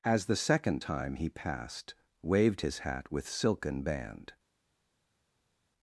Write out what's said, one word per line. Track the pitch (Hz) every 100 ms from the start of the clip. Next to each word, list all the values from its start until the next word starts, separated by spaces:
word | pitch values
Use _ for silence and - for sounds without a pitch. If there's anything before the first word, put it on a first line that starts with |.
As | 117 113
the | 95
second | 104 - 151 - 71
time | - 73 69 67
he | 80
passed | - 92 65 60 - - - _ _
Waved | 80 98 110 95
his | 73 -
hat | - 65 -
with | 73 -
silken | - 117 98 76 69
band. | 71 71 55 50 - - _ _ _ _ _ _ _ _ _ _ _ _ _ _